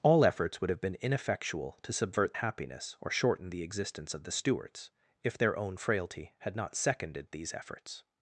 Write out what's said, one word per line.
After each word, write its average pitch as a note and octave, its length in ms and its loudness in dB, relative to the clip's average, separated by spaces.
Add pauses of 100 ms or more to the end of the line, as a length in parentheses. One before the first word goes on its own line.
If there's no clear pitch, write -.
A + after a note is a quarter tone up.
All D#3 220 10
efforts E2+ 340 2
would F2+ 100 0
have F2+ 120 0
been F#2 200 -2
ineffectual F#2+ 800 -2
to A#2 100 -8
subvert G2+ 420 2
happiness C2 680 -6
or - 80 -6
shorten G2+ 400 2
the F2 140 -6
existence F#2 500 -6
of D2+ 100 -10
the D#2+ 80 -8
Stuarts, - 600 -2 (320)
if A#2+ 140 -2
their A2 200 2
own F#2+ 200 -6
frailty F2+ 640 -2
had G2+ 160 -6
not G#2 200 -6
seconded D#2 560 -2
these D#2+ 220 -8
efforts. - 500 -12 (180)